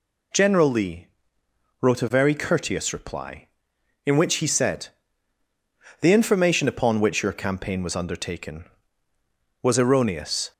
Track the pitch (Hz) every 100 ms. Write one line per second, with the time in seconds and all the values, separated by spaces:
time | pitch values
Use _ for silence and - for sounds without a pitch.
0 | _ _ _ - 196 190 151 117 95 85
1 | - _ _ _ _ _ _ _ 127 120
2 | 117 127 143 147 - 170 - 87 - 85
3 | - 73 67 67 _ _ _ _ _ _
4 | - 143 180 - 151 - 120 82 - _
5 | _ _ _ _ _ _ _ _ - _
6 | 160 208 226 196 180 160 135 - 120 110
7 | 104 - 101 - 101 92 - 92 87 90
8 | 87 85 - 85 - 78 - _ _ _
9 | _ _ _ _ _ _ 127 123 123 135
10 | 117 80 - - -